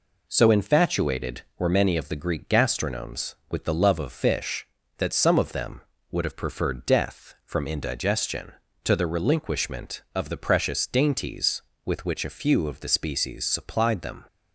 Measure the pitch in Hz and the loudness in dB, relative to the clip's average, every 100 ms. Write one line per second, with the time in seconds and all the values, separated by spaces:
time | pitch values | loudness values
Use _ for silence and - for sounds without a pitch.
0 | _ _ _ - 113 104 95 151 175 - | _ _ _ 4 6 6 4 2 4 2
1 | 76 64 64 62 - _ 87 95 98 82 | 0 0 -4 -8 -16 _ 2 4 4 2
2 | 71 78 85 80 - 107 127 - 73 60 | -2 -4 -2 -4 2 2 2 0 -4 -4
3 | 57 57 - - _ 82 - 80 98 85 | -8 -8 -10 -12 _ -4 -2 4 4 4
4 | 67 - 123 104 - - - _ _ _ | -4 0 0 0 -4 -8 -10 _ _ _
5 | 90 - 160 170 80 69 55 60 _ _ | -2 2 2 2 2 -4 -8 -12 _ _
6 | _ 85 82 - 76 - 78 64 - 127 | _ -2 -2 -4 -6 -2 -2 -2 2 2
7 | 64 - - - _ 80 73 78 64 62 | 2 -8 -20 -20 _ -4 -2 -4 -4 -2
8 | 95 110 - - - - _ _ - 92 | -2 0 -2 -6 -10 -20 _ _ 0 2
9 | 85 85 98 156 - 73 - 64 53 - | 2 0 0 0 -2 -4 -4 -6 -10 -14
10 | _ - 76 - - 95 - - - 123 | _ -6 -6 -6 2 2 2 -4 -2 0
11 | 147 135 67 50 - - _ _ - 85 | 2 0 -6 -4 -4 -4 _ _ -4 -2
12 | 87 82 76 - 147 127 78 71 71 - | -2 -4 -6 -2 2 2 2 -4 -6 -4
13 | 78 69 67 55 - - - - 117 101 | -2 -4 -6 -6 -6 -6 -4 0 0 0
14 | 65 - - _ _ | -4 -10 -18 _ _